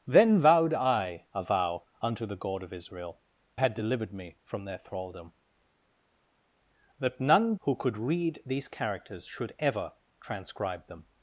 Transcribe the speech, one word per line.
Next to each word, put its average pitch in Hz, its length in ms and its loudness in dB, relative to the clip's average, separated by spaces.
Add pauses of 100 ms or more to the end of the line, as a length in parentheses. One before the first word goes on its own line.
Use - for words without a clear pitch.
Then 208 320 8
vowed 160 340 6
I 104 600 0
a 98 100 -2
vow 87 420 0 (160)
unto 113 240 -2
the 101 100 -6
God 95 280 -6
of 90 100 -10
Israel, 90 480 -10 (340)
had 127 180 0
delivered 110 400 -2
me 92 300 -12
from 98 220 -8
their 95 140 -8
thraldom, 90 540 -10 (1700)
that 131 220 -2
none 196 400 4
who 135 160 0
could 107 220 -2
read 160 480 -2
these 135 220 -4
characters 101 580 -6
should - 340 -6
ever 104 320 -2 (300)
transcribe 95 680 -6
them. 82 180 -14 (160)